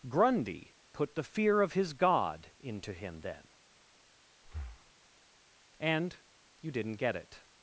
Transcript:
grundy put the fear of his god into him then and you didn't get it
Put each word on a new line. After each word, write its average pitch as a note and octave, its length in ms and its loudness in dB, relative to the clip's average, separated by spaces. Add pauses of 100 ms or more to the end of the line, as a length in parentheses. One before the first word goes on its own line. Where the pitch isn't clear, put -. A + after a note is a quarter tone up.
grundy C3+ 680 2 (160)
put - 220 -2
the D#3 80 -4
fear G#3 380 2
of F#3 120 2
his F#3 220 0
god A2+ 640 2
into G#2 360 -8
him F2+ 240 -10
then D#2+ 300 -10 (2250)
and D#3+ 380 0 (460)
you D#3+ 100 -8
didn't A2 240 -4
get A2+ 200 0
it - 280 -12 (180)